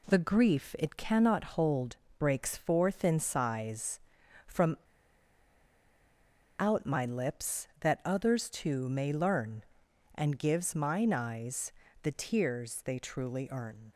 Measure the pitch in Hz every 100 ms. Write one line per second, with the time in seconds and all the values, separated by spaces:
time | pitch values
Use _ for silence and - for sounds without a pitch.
0 | - 190 160 208 240 143 - - 156 -
1 | - 220 226 190 - - 160 139 123 -
2 | _ - 147 135 - - - 170 185 -
3 | 175 160 - 139 120 110 110 110 - -
4 | - _ _ - - - 165 - _ _
5 | _ _ _ _ _ _ _ _ _ _
6 | _ _ _ _ _ - 202 220 - 135
7 | 123 123 127 - - - - _ 160 143
8 | - 190 226 233 - - 165 135 127 135
9 | 139 151 180 175 110 110 - _ _ _
10 | _ - 151 139 151 165 175 160 147 180
11 | 233 147 117 117 117 127 - - - -
12 | 151 - - 226 160 120 117 - - 127
13 | - - 127 131 135 131 113 107 110